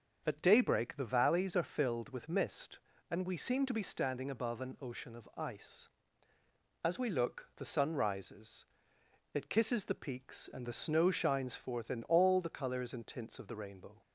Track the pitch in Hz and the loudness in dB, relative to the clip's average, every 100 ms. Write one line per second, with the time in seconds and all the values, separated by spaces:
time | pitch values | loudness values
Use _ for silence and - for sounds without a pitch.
0 | _ _ - - 175 226 202 113 117 - | _ _ -4 2 8 8 8 2 2 -4
1 | 117 123 135 175 190 185 - - 135 117 | 2 4 4 4 2 0 0 0 2 0
2 | 113 127 - 185 127 - - - _ _ | -4 -8 -2 0 0 -4 -10 -12 _ _
3 | _ 180 180 175 - 262 269 226 196 - | _ -4 -2 -2 0 0 0 0 -2 0
4 | 135 127 135 127 120 117 127 - 127 117 | -2 0 -4 -2 -2 -2 -6 -6 -8 -8
5 | 127 117 110 - 151 104 - - - _ | -10 -12 -12 -6 -6 -6 -12 -12 -14 _
6 | _ _ _ _ _ _ _ _ 165 180 | _ _ _ _ _ _ _ _ -4 -2
7 | 247 147 123 - - - - - 143 156 | -2 0 0 -2 -18 -10 -4 0 0 2
8 | 107 98 95 98 110 - - _ _ _ | 0 0 -8 -12 -10 -10 -12 _ _ _
9 | _ _ _ 147 - 220 220 233 - - | _ _ _ -4 2 2 4 0 -2 -6
10 | - 127 - - - - 120 - - 156 | -4 -6 -6 -6 -6 -4 -4 -4 2 4
11 | 175 - 156 139 131 - - 120 - 123 | 4 4 2 2 -2 -6 -4 -4 -2 -4
12 | - 165 185 185 170 - 131 127 123 120 | 4 6 6 4 0 -4 -2 -2 -2 -6
13 | 113 135 110 - 98 107 101 95 98 104 | -6 -8 -6 -8 -8 -6 -6 -8 -14 -16
14 | _ | _